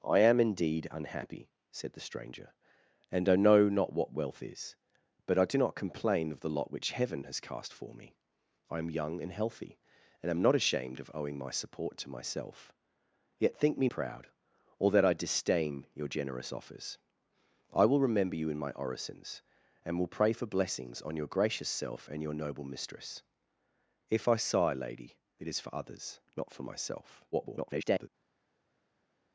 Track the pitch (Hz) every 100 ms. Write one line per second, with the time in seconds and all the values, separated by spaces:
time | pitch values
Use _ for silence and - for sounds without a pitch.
0 | - 92 110 120 117 92 82 80 71 80
1 | 73 71 - - - _ _ - - -
2 | - - 57 - 50 _ _ _ _ _
3 | _ 92 90 92 104 104 104 101 92 82
4 | 73 65 69 - 57 - - - _ _
5 | _ _ - 90 - 135 120 - 92 -
6 | 110 92 80 71 82 73 - - - -
7 | 123 78 - - - 60 - - 55 57
8 | 53 _ _ _ _ _ _ 82 82 78
9 | 76 85 85 92 113 - 85 - _ _
10 | _ _ 87 85 110 139 - 69 64 65
11 | 67 76 73 71 65 - - - 82 -
12 | 69 64 - - 52 - - _ _ _
13 | _ _ _ _ 110 - 147 139 131 -
14 | 65 58 - _ _ _ _ _ 101 98
15 | 92 82 85 - - 90 78 69 69 71
16 | 73 76 69 64 65 62 - 53 - -
17 | _ _ _ _ _ _ _ 80 107 143
18 | 135 104 95 82 78 76 71 - 65 64
19 | - 50 - - _ _ _ _ 85 87
20 | 90 - 110 113 113 95 92 - 64 -
21 | 76 80 73 95 107 - 73 - 65 58
22 | - 76 76 76 76 71 71 67 - -
23 | - - _ _ _ _ _ _ _ _
24 | _ 110 - 113 - 101 85 67 62 58
25 | 58 _ _ _ 80 - - 71 - -
26 | - - _ - - - 62 - - 50
27 | - - _ 82 - 57 - 78 - 98
28 | - _ _ _ _ _ _ _ _ _
29 | _ _ _